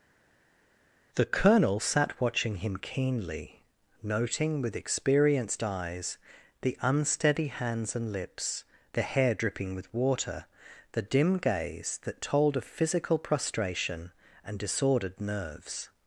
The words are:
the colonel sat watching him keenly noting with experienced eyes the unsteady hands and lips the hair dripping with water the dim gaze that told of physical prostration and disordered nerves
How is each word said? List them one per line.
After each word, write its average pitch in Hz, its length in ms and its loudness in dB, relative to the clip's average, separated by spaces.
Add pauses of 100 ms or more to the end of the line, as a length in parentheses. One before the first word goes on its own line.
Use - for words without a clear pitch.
(1160)
the - 120 4
colonel 165 520 6
sat - 420 0
watching 117 360 0
him 98 200 -4
keenly 101 880 -4 (380)
noting 123 600 0
with 113 120 -2
experienced 135 880 2
eyes 90 540 -4 (460)
the 131 180 -2
unsteady 147 680 2
hands 113 460 -4
and 117 160 -2
lips - 540 -6 (280)
the 113 100 0
hair 127 320 2
dripping 95 400 -4
with 92 180 -8
water 117 540 -2 (460)
the 110 100 -2
dim 156 340 4
gaze 85 680 -2
that - 180 -8
told 147 340 2
of 120 80 -4
physical 165 540 0
prostration 92 920 -4 (300)
and 104 160 -8
disordered 107 600 0
nerves 98 720 -6 (160)